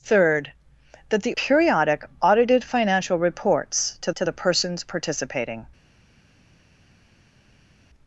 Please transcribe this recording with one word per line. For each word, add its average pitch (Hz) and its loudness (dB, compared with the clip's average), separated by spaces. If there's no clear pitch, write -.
Third, 156 2
that 214 -2
the 240 -4
periodic 196 2
audited 233 4
financial 190 0
reports - -2
to - -4
to 185 -4
the 165 -2
persons 175 -2
participating. 127 -8